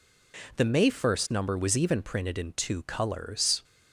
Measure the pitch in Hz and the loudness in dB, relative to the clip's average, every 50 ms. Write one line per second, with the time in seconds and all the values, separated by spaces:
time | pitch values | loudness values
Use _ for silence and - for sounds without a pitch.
0 | _ _ _ _ _ _ - - - - - - 123 113 120 151 208 269 - - | _ _ _ _ _ _ -18 -18 -18 -12 -2 0 2 4 4 6 4 4 4 2
1 | - 123 98 - - - 120 101 98 95 98 92 95 98 - 127 160 180 165 104 | 2 2 2 2 0 -2 0 0 0 0 0 0 2 2 2 2 2 2 0 -2
2 | - - - 104 92 92 85 90 85 82 - - - - 104 87 - - - - | -2 -4 -4 -2 -2 -2 -4 -4 -6 -6 -6 -6 -4 -2 -4 -4 -4 -6 -4 -2
3 | 110 110 - 85 85 - 104 - - - - - - _ _ _ _ _ | -2 -2 -2 -6 -8 -10 -4 -2 0 0 0 -2 -4 _ _ _ _ _